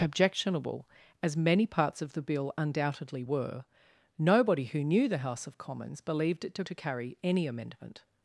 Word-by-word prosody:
Objectionable 175 -1 +1 0.3
as 165 -3 0
many 170 +7 +5
parts 160 -6 +1
of 150 -4 -6
the 155 - -4
bill 140 -1 -2
undoubtedly 145 -3 -2
were, 130 -1 -3 0.5
nobody 190 - +6
who 145 +4 -3
knew 200 - +4
the 175 - +1
House 130 -1 -5
of 145 - -15
Commons 145 +1 -10
believed 160 +3 -1
it 190 - -9
to 195 - -4
to 185 - -7
carry 130 -5 -6
any 180 -2 +2
amendment. 115 -5 -10
155 Hz, 165 wpm, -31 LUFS, 140-175 Hz, 0.5 s, nobody